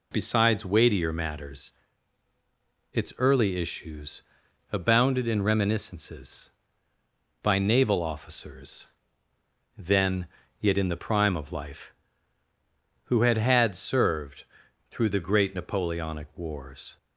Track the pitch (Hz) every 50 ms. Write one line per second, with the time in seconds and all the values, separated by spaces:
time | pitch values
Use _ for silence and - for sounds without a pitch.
0 | _ _ - 110 95 - - 117 113 117 113 98 - 92 95 110 120 123 107 92
1 | 82 80 80 82 82 78 76 69 69 71 69 - - - _ _ _ _ _ _
2 | _ _ _ _ _ _ _ _ _ _ _ _ _ _ _ _ _ _ - 123
3 | 104 - - - 127 131 139 127 110 98 90 90 85 - - - - 85 78 73
4 | 73 73 - - _ _ _ _ _ _ _ _ _ _ - 95 82 117 113 117
5 | 127 139 131 127 120 117 113 104 98 104 110 107 101 101 110 104 - - - 78
6 | - - 80 73 71 - - - - - _ _ _ _ _ _ _ _ _ _
7 | _ _ _ _ _ _ _ _ - 104 98 98 98 101 113 131 131 107 101 90
8 | 85 80 78 76 - - - - - 76 69 67 67 - - - - _ _ _
9 | _ _ _ _ _ _ _ _ _ _ _ _ _ _ _ 104 87 85 98 98
10 | 95 95 92 92 87 - _ _ _ _ _ _ - 101 92 98 95 90 87 80
11 | - - 113 104 104 101 92 78 73 - 87 73 73 73 73 - - - _ _
12 | _ _ _ _ _ _ _ _ _ _ _ _ _ _ _ _ _ _ _ _
13 | _ _ 127 110 117 120 117 110 107 127 127 123 120 107 92 - - - - 131
14 | 113 92 80 78 73 71 - - - _ _ - _ _ _ _ _ _ - -
15 | 117 104 92 98 82 82 104 104 101 95 95 92 82 - - 98 90 85 85 85
16 | 80 80 78 78 76 - _ - 87 80 76 69 67 67 65 - - - - _
17 | _ _ _